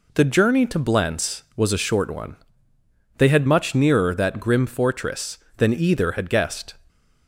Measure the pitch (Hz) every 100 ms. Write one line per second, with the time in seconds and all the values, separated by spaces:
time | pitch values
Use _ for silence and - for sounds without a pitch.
0 | _ - 143 147 214 262 240 175 117 110
1 | 85 80 - - _ - 107 98 - 107
2 | 90 76 55 - _ _ _ _ _ _
3 | _ - 135 151 135 160 - 131 147 127
4 | 90 90 95 104 110 123 127 - 127 -
5 | - - - - _ - 110 127 170 165
6 | 85 - 90 113 - - - - _ _
7 | _ _